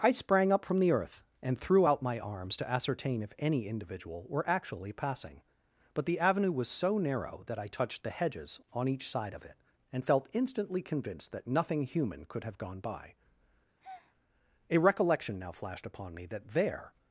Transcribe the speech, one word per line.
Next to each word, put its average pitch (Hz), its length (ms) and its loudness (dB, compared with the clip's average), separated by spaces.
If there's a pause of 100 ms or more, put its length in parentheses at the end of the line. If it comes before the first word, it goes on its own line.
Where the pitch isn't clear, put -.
I 226 60 8
sprang 190 420 6
up 196 140 4
from 185 140 2
the 185 120 6
earth 113 300 0 (220)
and 127 120 2
threw 190 300 6
out 147 180 6
my 120 200 -2
arms 98 360 -4
to - 120 -6
ascertain 127 520 0
if 107 160 -6
any 143 300 0
individual 90 640 -6
were 156 180 -2
actually 107 460 -2
passing; 95 480 -6 (520)
but 147 120 0
the 170 160 0
avenue 190 320 4
was 127 160 0
so 196 280 0
narrow 135 500 -2
that 110 120 -4
I 104 80 -6
touched - 380 -4
the 110 120 -4
hedges 85 440 -4 (100)
on 123 160 0
each 135 220 0
side 107 240 -2
of - 100 -12
it, - 140 -18 (340)
and 127 140 -4
felt 135 260 4
instantly 202 500 -2
convinced 110 520 -4
that 104 160 -8
nothing 151 340 0
human 110 400 -2
could 104 220 -8
have 110 120 -8
gone 95 220 -8
by. 98 360 -8 (1600)
A 165 60 2
recollection 170 600 2
now 92 140 -8
flashed 92 340 -10
upon 92 300 -10
me 87 120 -10
that - 200 -10
there - 460 -2 (180)